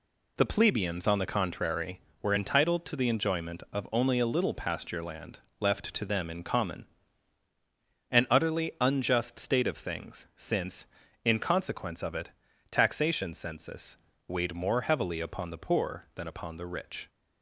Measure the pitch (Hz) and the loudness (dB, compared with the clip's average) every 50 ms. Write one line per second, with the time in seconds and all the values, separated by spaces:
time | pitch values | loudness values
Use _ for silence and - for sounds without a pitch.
0 | _ _ _ _ _ _ _ - 131 - - 202 226 220 143 113 92 87 85 90 | _ _ _ _ _ _ _ 0 0 2 4 4 4 4 4 4 0 0 -2 0
1 | - 110 104 98 95 - - 104 95 90 87 - 90 82 82 85 82 87 92 - | 2 2 2 2 2 0 2 0 0 0 0 -2 -2 -2 0 -2 -4 -6 -8 -12
2 | _ _ _ _ - 104 101 101 101 - - 139 151 175 170 170 170 - - 135 | _ _ _ _ 0 2 2 2 0 4 4 4 4 4 2 0 -2 -4 -2 0
3 | 127 120 117 107 - 104 92 85 82 82 85 87 - _ - 101 95 - - 120 | 2 2 2 2 2 0 0 0 -2 -6 -8 -8 -10 _ -6 -6 -4 0 0 2
4 | 131 135 127 123 120 117 120 165 196 131 - - - 90 85 82 - - 87 85 | 4 4 4 4 2 2 2 2 0 0 -2 -2 -2 -2 -2 -2 -4 -6 -6 -4
5 | 85 85 80 78 78 - - - _ _ _ _ 104 101 101 - - - - - | -4 -6 -6 -8 -10 -12 -16 -18 _ _ _ _ 2 2 2 2 -2 -8 -6 -6
6 | 104 95 104 95 87 82 82 85 85 - - 123 110 90 - - - _ _ _ | -2 0 0 0 0 -2 -4 -6 -4 0 2 2 2 0 -4 -10 -12 _ _ _
7 | _ _ _ _ _ _ _ _ _ _ _ _ _ _ _ _ _ _ _ _ | _ _ _ _ _ _ _ _ _ _ _ _ _ _ _ _ _ _ _ _
8 | _ _ - 123 - - 120 139 160 165 160 165 160 160 - _ 123 135 143 139 | _ _ 4 4 6 6 4 4 4 4 0 0 -2 -4 -2 _ 2 2 2 2
9 | 123 - 127 120 117 - - - - - 139 127 120 104 82 - - 92 82 85 | 2 4 2 2 2 -2 -8 -8 0 2 2 2 2 0 -2 -4 -6 -6 -6 -6
10 | - - - - - _ _ - - - 113 98 87 87 - - - _ _ - | -8 -12 -14 -16 -18 _ _ -14 -4 -2 -2 -2 0 -2 -6 -8 -8 _ _ -20
11 | - _ _ _ _ 117 113 110 - - 170 185 185 - - - - 87 85 - | -20 _ _ _ _ 2 2 2 2 2 2 2 2 -2 -6 -4 -6 -8 -6 -4
12 | - 85 80 82 85 - _ _ _ _ _ _ _ _ - - 117 110 - - | -6 -4 -4 -4 -8 -8 _ _ _ _ _ _ _ _ 2 4 4 4 4 0
13 | 151 165 160 - 101 85 82 - - 85 82 80 - - - - - - - _ | 0 0 0 -2 -2 -4 -6 -6 -8 -8 -8 -8 -10 -10 -10 -10 -10 -12 -14 _
14 | _ _ _ _ _ - 90 90 87 85 82 87 90 95 113 123 120 - 156 131 | _ _ _ _ _ -4 -2 0 0 0 -2 -2 0 0 0 0 2 0 0 2
15 | 110 87 85 80 80 80 - - 90 85 82 80 - - 175 151 90 78 80 85 | 2 -2 -2 -2 -4 -4 -4 -6 -6 -6 -8 -10 -2 0 2 2 2 -2 -4 -10
16 | - _ _ - 85 82 - - - 82 82 82 87 90 87 - - _ - - | -14 _ _ -8 -8 -8 -8 -8 -8 -8 -8 -8 -8 -6 -6 -8 -8 _ -12 -12
17 | - _ _ _ _ _ _ _ | -12 _ _ _ _ _ _ _